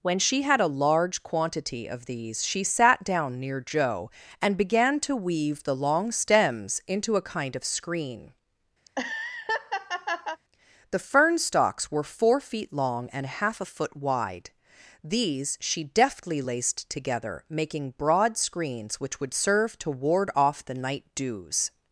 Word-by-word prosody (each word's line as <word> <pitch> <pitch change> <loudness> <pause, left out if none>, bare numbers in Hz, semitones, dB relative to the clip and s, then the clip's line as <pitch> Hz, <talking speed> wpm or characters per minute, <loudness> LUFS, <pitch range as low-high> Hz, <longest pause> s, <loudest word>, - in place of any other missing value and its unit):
When 180 0 +1
she 265 +9 +4
had 280 -1 +5
a 155 -5 +2
large 160 +6 +2
quantity 160 -8 -3
of 120 +2 -10
these 115 -3 -5
she 195 - 0
sat 235 +2 +6
down 160 -10 -2
near 135 0 -5
Joe, 125 - -1 0.3
and 200 -1 +2
began 235 +8 +4
to 280 -1 0
weave 155 - -2
the 140 - -1
long 155 - 0
stems 165 - +3
into 205 +2 0
a - - 0
kind 135 -6 -5
of 130 - -7
screen. 160 -10 -4 2.6
The - - 0
fern 315 +4 +5
stalks 325 - +1
were 150 0 0
four 230 - +3
feet 230 -6 -8
long 125 -4 -2
and 135 +2 -6
half 205 +12 -2
a 195 - -5
foot 155 -3 -6
wide; 130 -11 -3 0.5
these 150 - -1
she 165 - -1
deftly 165 - +2
laced 125 -2 -2
together, 130 -5 -5
making 155 -4 -5
broad 190 +10 +3
screens 125 - -2
which 135 0 -7
would 135 -2 -6
serve 210 +3 +3
to 160 - -4
ward 155 +8 +1
off 140 +1 +3
the 130 - -8
night 130 +2 -5
dews. 115 -10 -1
155 Hz, 150 wpm, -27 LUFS, 135-200 Hz, 2.6 s, sat